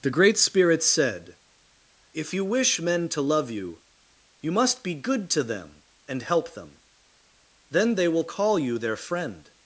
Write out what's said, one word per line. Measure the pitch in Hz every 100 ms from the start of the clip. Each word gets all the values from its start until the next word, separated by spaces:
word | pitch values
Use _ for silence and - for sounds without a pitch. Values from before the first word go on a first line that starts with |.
The | 139
Great | 131 196 214
Spirit | - 190 180 160
said, | - - 131 92 90 - _ _ _ _ _ _ _
"If | 160 156
you | 185
wish | 196 247 254 -
men | 170 175 170
to | 156
love | 139 156 131
you, | 110 92 80 _ _ _ _ _ _
you | 151
must | 190 254 -
be | 185
good | 151 175 269 180
to | 151
them | 117 104 78 76 _ _ -
and | 131
help | 117 170 160
them. | 104 80 69 _ _ _ _ _ _ _ _ _
Then | 151 226
they | 202 175
will | 165
call | 160 - 208 202
you | 123 117
their | 113 110
friend." | - 175 151 85 - _